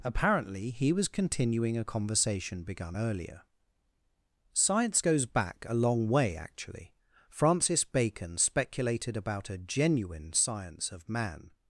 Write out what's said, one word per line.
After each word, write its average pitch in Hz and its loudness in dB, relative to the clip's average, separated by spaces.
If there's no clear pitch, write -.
Apparently 117 0
he 135 2
was 185 2
continuing 117 2
a 113 -2
conversation 104 -2
begun 90 -8
earlier:"... 104 -4
science 214 2
goes 156 4
back 101 -2
a 113 -2
long 117 4
way, 113 2
actually. - -12
Francis 165 2
Bacon 104 0
speculated 123 0
about 101 -6
a 95 -6
genuine 90 0
science 95 -4
of 92 -14
man. 110 -4